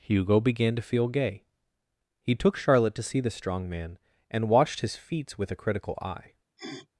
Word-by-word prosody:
Hugo 105 0 +4
began 115 -1 +2
to 120 - -3
feel 120 +1 0
gay. 125 -6 -2 0.8
He 125 - +1
took 195 +11 +2
Charlotte 115 -6 +4
to 115 - -6
see 135 - -1
the 120 -3 0
strong 95 -2 -5
man 85 0 -9 0.3
and 115 0 -1
watched 120 +7 +5
his 115 -2 -4
feats 155 -6 -8
with 100 -2 -5
a - - -6
critical - - -4
eye. - - -10
115 Hz, 180 wpm, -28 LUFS, 100-125 Hz, 0.8 s, watched